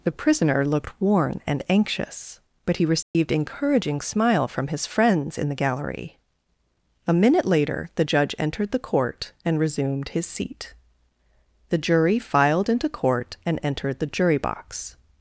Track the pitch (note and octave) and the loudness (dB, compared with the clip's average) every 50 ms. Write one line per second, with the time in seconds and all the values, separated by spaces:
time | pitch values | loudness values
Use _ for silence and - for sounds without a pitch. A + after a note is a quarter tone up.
0 | _ E3+ - - - D4+ D#4 - E3+ D3+ C3+ C#3 C#3 C#3+ D3+ D3 - - - _ | _ -4 -4 0 2 2 2 4 2 2 2 2 2 2 0 -2 -2 -6 -6 _
1 | F#3 G3 G#3 F#3 D3 C3 - - _ - D3 C3+ - - F#3 G#3 G#3 - - - | 0 2 4 2 2 0 -2 -6 _ -4 -4 -4 0 2 2 2 2 0 -2 -6
2 | - - - - - - - _ _ _ _ _ _ - F3 - E3+ D#3 E3 - | -6 -8 -10 -18 -18 -18 -20 _ _ _ _ _ _ -4 0 0 2 2 2 -2
3 | - _ - E3 D#3+ - - D3+ D3 - - - C#4+ C#4+ C#4+ A#3+ - D3+ D3 C#3+ | -2 _ 0 0 0 2 0 -2 -2 -4 -6 -4 0 2 2 2 2 0 -4 -4
4 | - - - G#3 A3+ A#3+ A3+ D#3+ C3 A#2+ - - C3+ D3 D#3+ C#3 - - - - | -6 -4 -2 0 2 2 2 2 0 0 -2 -4 -4 -4 -4 -6 -6 -4 0 2
5 | A3 A#3+ G3 D#3+ C#3 D3+ - - D3 C#3+ C#3+ B2+ C#3 C3+ B2 C3+ D3 C#3 - - | 4 4 4 2 0 -4 -4 -4 -4 -4 -2 0 -2 -2 -2 -2 -6 -6 -8 -8
6 | - - _ _ _ _ _ _ _ _ _ _ _ _ _ _ _ _ _ _ | -10 -14 _ _ _ _ _ _ _ _ _ _ _ _ _ _ _ _ _ _
7 | _ - E3+ E3+ G3 B3 D#4 F4+ - F#3 F3+ D#3 D3 - - - - E3+ _ - | _ 2 4 4 6 6 4 4 2 2 2 2 2 0 -2 -6 -8 -6 _ -2
8 | D#3+ D3 - D3 D3 C#3+ - - D#3 D3+ - - G#3 G3+ - B3 - - - C#3+ | 0 2 2 2 2 0 -2 -4 -4 -4 -2 -4 -4 -2 -2 -6 -4 0 0 0
9 | B2+ A#2 - _ - - _ _ _ E3+ D#3+ D3+ D#3 D#3 D3 - C#3 C#3 C3+ C#3 | 0 0 -4 _ -14 -14 _ _ _ -2 0 0 0 0 0 -2 -2 -2 -2 -4
10 | C#3 - - E3+ E3+ - - - G3 - - _ - - - _ _ _ _ _ | -6 -4 -4 -6 -6 -6 -8 -8 -8 -8 -8 _ -16 -16 -16 _ _ _ _ _
11 | _ _ _ _ _ _ _ _ _ _ _ _ _ _ - E3 D#3 - E3+ E3 | _ _ _ _ _ _ _ _ _ _ _ _ _ _ -4 -2 2 2 4 4
12 | D#3+ E3+ G#3+ A#3+ - - - C#3+ C#3+ C#3+ D3+ F3 G3+ - A3+ A#3+ - D4+ - - | 4 4 2 0 -2 0 2 4 4 4 4 2 2 0 0 0 0 -4 -4 0
13 | - C3 B2+ A#2+ B2 _ - _ _ F3 D#3+ - - D3 C#3 - - C#3 C3+ - | 0 2 2 0 -2 _ -14 _ _ -2 -2 0 -2 -4 -4 -2 -4 -6 -4 -4
14 | D#3+ C#3+ - - F3+ F3 D3+ C3+ - B1+ G#1 - - - - - - - - _ | -6 -6 0 0 2 2 4 2 0 -4 -6 -6 -12 -16 -16 -14 -14 -16 -18 _
15 | _ _ _ _ | _ _ _ _